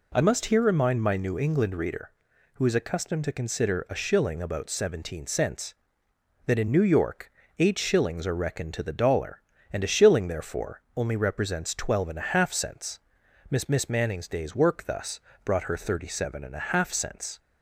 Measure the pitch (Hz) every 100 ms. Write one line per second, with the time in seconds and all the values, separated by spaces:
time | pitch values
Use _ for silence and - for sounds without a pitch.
0 | _ 120 170 240 - 220 233 165 127 123
1 | 107 98 95 87 143 151 107 90 85 -
2 | - _ _ _ _ - 127 117 - 175
3 | - 160 147 - 120 - 107 90 - 98
4 | - 202 113 80 85 80 - - 95 82
5 | - 87 71 - 131 - - _ _ _
6 | _ _ _ _ - 117 107 147 208 143
7 | 64 - - _ _ - 170 - - 190
8 | 101 85 92 85 85 - 80 - 80 71
9 | 120 117 64 - _ _ _ 104 98 -
10 | 214 147 90 80 - 64 55 - _ -
11 | 117 113 101 - 98 85 80 - - 104
12 | 85 80 - 180 180 - - - - -
13 | _ _ _ _ - 131 - 139 - 117
14 | 117 92 - 85 78 104 165 - - 53
15 | - - _ - - 95 - 85 - 90
16 | - - 92 73 65 71 - 180 175 -
17 | - - - - _ _